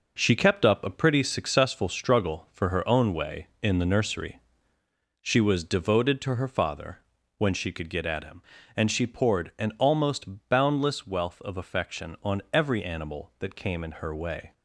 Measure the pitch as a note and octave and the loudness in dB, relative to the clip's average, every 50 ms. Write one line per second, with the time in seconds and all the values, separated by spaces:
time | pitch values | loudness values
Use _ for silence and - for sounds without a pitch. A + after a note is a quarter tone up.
0 | _ _ _ - - - A#2+ - - G3 G3+ - - A2+ G2 - - G2 - - | _ _ _ -2 2 2 2 4 4 2 4 6 4 4 4 4 -2 -10 -4 2
1 | - D#3+ D3 C#3+ C3 - - - - - - C#3 C3 B2+ - - G#2 F2+ - - | 2 4 4 2 0 -2 -4 -6 -6 0 2 2 2 2 0 -4 -4 -4 -4 -4
2 | - - B2+ A#2 F2+ E2 D#2 D#2 - _ _ - G2+ F2 F#2 F#2 - - A#2 C3 | 2 2 2 4 4 0 -4 -6 -10 _ _ -2 -2 0 0 0 2 2 4 4
3 | B2 G#2+ F2 D#2 D2 - - D#2+ - _ _ _ - G#2+ F#2 F2+ F2 F2+ G2 G#2 | 4 2 0 -2 -4 -4 -6 -10 -12 _ _ _ -2 0 2 2 2 2 2 2
4 | G#2+ - - F2 E2 D#2+ - - _ _ _ _ _ _ _ _ _ _ _ _ | 0 0 -6 -6 -8 -10 -12 -16 _ _ _ _ _ _ _ _ _ _ _ _
5 | _ _ _ _ _ - - A#2+ G#2+ G#2 G2 F2 E2 - - F#2 E2 - G#2+ A2+ | _ _ _ _ _ 2 4 4 6 6 4 2 2 0 -2 0 2 4 4 4
6 | A#2+ C#3+ C#3 C3 - C3+ B2+ A#2 C3+ B2+ _ - F2 D#2 D2+ D2 D2+ D#2+ F2 - | 4 2 0 0 -2 -4 -2 -2 -4 -2 _ 0 0 0 -2 -8 -12 -16 -16 -18
7 | _ _ _ _ _ _ _ _ G#2+ G2 F2+ - - G2+ F2 - F2 D#2+ F2 E2+ | _ _ _ _ _ _ _ _ 2 2 2 0 -4 -6 -6 -6 -10 -4 -4 -4
8 | D#2+ E2 D#2 D2+ - - - F2+ _ - - - - _ _ - A2 G#2+ - - | -2 -2 -4 -4 -8 -12 -18 -20 _ -20 -20 -20 -20 _ _ 0 0 0 2 0
9 | B2 A2 - - C3 A#2+ G2+ F2 E2 - _ - A2+ G#2+ - - C3 C#3 D#3 D#3 | -2 -4 -2 0 2 2 2 0 -2 -6 _ -4 -4 -4 0 2 2 2 2 2
10 | D3+ C#3+ C3+ - - G2 F#2+ G2+ _ _ B2+ B2+ C#3 C#3+ D3 C#3 C#3 D3 C#3 - | 0 -2 -2 -6 -10 -12 -16 -16 _ _ 2 2 4 2 2 2 0 -2 -2 -4
11 | - G2+ F#2+ F2+ F2 F2+ - _ - G2+ F#2 F#2 F2 - - F#2 E2+ - - - | -8 -4 -2 -2 -2 -2 -6 _ -10 -8 -8 -8 -10 -4 -4 -4 -4 -4 -8 -10
12 | E2+ E2 D#2+ - - G#2 G2 G2+ - _ - D#3 D#3 C#3+ B2 G#2 F2+ F2+ E2 D#2+ | -10 -10 -12 -6 -2 -2 -2 -2 -4 _ 0 0 0 2 -2 -2 -2 -4 -6 -6
13 | D#2 D2+ D2+ D2 - _ _ _ G2 G2 - - - G2+ F2 E2 E2 D#2+ D#2+ - | -6 -6 -8 -10 -12 _ _ _ -10 -10 -10 -6 -4 -2 -2 -2 -4 -6 -8 -8
14 | - D#2+ D#2 D#2 E2 E2+ D#2+ - - - _ _ | -8 -8 -6 -6 -6 -6 -6 -6 -10 -16 _ _